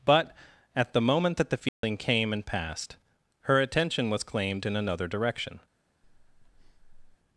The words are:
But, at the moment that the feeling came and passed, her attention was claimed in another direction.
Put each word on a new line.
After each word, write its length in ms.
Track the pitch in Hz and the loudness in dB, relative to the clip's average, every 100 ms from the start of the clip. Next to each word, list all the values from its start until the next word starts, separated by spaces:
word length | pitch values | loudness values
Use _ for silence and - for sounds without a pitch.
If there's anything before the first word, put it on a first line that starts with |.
But, 320 | - 151 160 - - - _ | 6 4 4 -12 -20 -20 _
at 180 | 135 120 | -2 2
the 80 | 123 | 2
moment 360 | 117 151 180 165 | 4 4 2 0
that 140 | 156 | -2
the 60 | 127 | -2
feeling 380 | - _ 110 | -4 _ -4
came 380 | 104 - 117 110 | -2 0 2 2
and 140 | 107 - | -2 -4
passed, 500 | 98 80 - - - _ _ _ _ | -4 -4 -8 -12 -18 _ _ _ _
her 200 | - 135 | 0 2
attention 480 | 131 156 165 - 117 | 2 0 0 -2 0
was 160 | 104 | -2
claimed 400 | - 110 98 95 | -2 -2 -2 -2
in 100 | 104 | -2
another 320 | 104 104 87 87 | -2 -2 -2 -4
direction. 540 | 104 120 - - - _ _ _ _ _ - - - - - - _ - - - _ _ | -2 -2 -4 -10 -14 _ _ _ _ _ -20 -20 -20 -20 -20 -20 _ -20 -20 -20 _ _